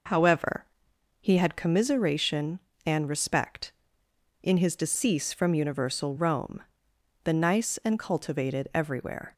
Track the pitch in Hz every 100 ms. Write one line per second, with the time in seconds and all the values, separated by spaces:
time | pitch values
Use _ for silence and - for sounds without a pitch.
0 | - 170 170 170 - - - _ _ _
1 | _ _ - 185 175 - 175 175 254 269
2 | 180 147 - 151 147 180 _ _ - 156
3 | 147 147 - 156 - - - _ _ _
4 | _ _ _ _ - 185 175 - 160 -
5 | 247 156 - - 175 160 147 139 131 -
6 | 143 139 170 143 - - - _ _ _
7 | _ _ - 160 170 208 233 - 226 220
8 | - 165 - 147 131 135 135 165 151 127
9 | - - -